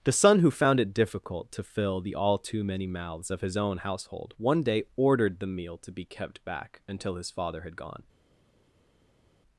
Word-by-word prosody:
The 135 - +4
son 205 - +9
who 170 -2 +8
found 135 0 +4
it 100 -4 0
difficult 110 -4 -2
to - - -7
fill 95 -3 -2
the 95 +1 -7
all 100 0 +2
too 110 -2 -5
many 95 -1 -4
mouths 85 -1 -8
of 95 - -5
his 95 -1 -4
own 100 -2 0
household 95 +1 -8
one 140 +9 +2
day 110 -5 +1
ordered 120 -8 +3
the 100 - -5
meal 85 -3 -8
to - - -16
be 90 0 -10
kept - - -11
back - - -9
until 100 -1 -6
his 90 0 -7
father 85 -1 -6
had 80 0 -14
gone. - - -12
100 Hz, 195 wpm, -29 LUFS, 90-115 Hz, -, son